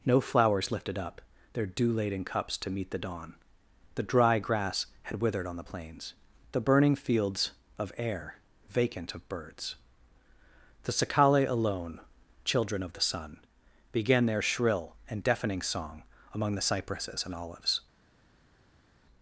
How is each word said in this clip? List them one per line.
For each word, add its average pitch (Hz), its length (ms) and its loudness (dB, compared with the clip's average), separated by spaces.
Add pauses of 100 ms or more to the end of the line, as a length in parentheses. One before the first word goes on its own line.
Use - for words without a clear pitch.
No 131 160 4
flowers 110 520 2
lifted 98 260 -4
up 90 240 -8 (320)
their 110 140 -2
dew 117 240 0
laden 104 340 -2
cups - 320 -4
to - 140 -6
meet 95 180 -4
the - 80 -4
dawn; 85 380 -8 (580)
the - 160 -4
dry 117 300 4
grass 101 480 -2 (160)
had - 180 -6
withered 101 240 0
on 87 120 -6
the 85 120 -12
plains; 82 460 -12 (400)
the 127 80 0
burning 139 340 6
fields 104 560 0 (260)
of 101 200 -4
air 98 400 -6 (320)
vacant 120 440 0
of - 140 -12
birds; - 480 -10 (1080)
the 120 80 -2
cicale 139 520 6
alone, 101 540 0 (460)
children 110 360 0
of 90 120 -6
the - 80 -8
sun, 78 400 -4 (500)
began 120 340 4
their 110 160 2
shrill 101 540 0 (160)
and 104 100 -4
deafening 107 400 0
song 80 440 -6 (280)
among 107 220 0
the 95 60 -4
cypresses - 640 -4
and 92 100 -8
olives. 85 460 -4 (1400)